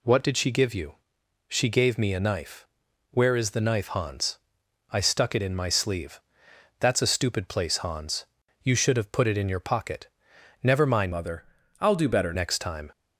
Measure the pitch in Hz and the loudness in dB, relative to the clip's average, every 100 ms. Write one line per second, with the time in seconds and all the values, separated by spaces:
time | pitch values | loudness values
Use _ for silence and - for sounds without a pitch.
0 | 117 131 147 131 139 123 131 98 73 - | 4 4 4 0 0 2 0 0 -8 -14
1 | _ _ _ _ _ - 123 123 127 113 | _ _ _ _ _ -2 2 4 4 2
2 | 104 92 104 95 73 - - _ _ _ | 0 0 0 -2 -8 -18 -20 _ _ _
3 | _ 123 127 123 110 113 110 110 - 101 | _ 2 4 4 0 0 2 0 -2 -6
4 | 78 65 - - _ _ _ _ _ 107 | -6 -6 -6 -6 _ _ _ _ _ 0
5 | - - 123 117 95 92 90 - 110 92 | 0 0 0 0 -2 -2 -2 -2 0 -4
6 | 69 - _ _ - - _ _ 123 123 | -6 -16 _ _ -20 -20 _ _ 0 2
7 | 117 - 131 110 95 104 85 - 90 78 | 0 0 0 -2 -4 -4 -2 -4 -4 -8
8 | 76 - - _ _ _ 131 120 - 123 | -6 -8 -8 _ _ _ 0 2 2 0
9 | 104 - 113 104 101 92 - 117 - - | 0 0 0 0 -2 -4 -2 -4 -4 -12
10 | - _ _ - - _ 120 135 143 113 | -12 _ _ -20 -20 _ 2 4 4 2
11 | 95 87 85 82 - _ _ _ 202 190 | 0 -2 -6 -10 -14 _ _ _ 0 2
12 | 143 107 90 87 87 - 90 78 73 _ | 2 2 0 -2 -2 -4 -4 -8 -12 _
13 | _ | _